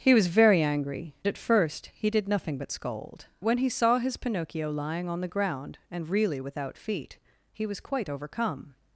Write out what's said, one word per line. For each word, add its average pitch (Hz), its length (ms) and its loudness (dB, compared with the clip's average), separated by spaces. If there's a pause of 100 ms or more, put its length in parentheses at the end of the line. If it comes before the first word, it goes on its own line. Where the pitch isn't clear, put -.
He 262 120 8
was 208 100 6
very 185 380 6
angry 147 500 -2 (140)
at 202 100 -2
first 196 560 0
he - 160 -2
did 208 160 0
nothing 190 320 -2
but 135 140 -8
scold; - 540 -8 (160)
when 226 160 2
he 254 120 0
saw 233 300 2
his 240 160 -2
Pinocchio 160 560 -4
lying 156 380 -4
on 170 100 -4
the 180 80 -4
ground 151 520 -4 (120)
and 170 160 -6
really 180 320 0
without 139 380 -6
feet - 400 -6 (340)
he - 140 -6
was 202 160 -6
quite 269 260 -4
overcome. 147 680 -6 (220)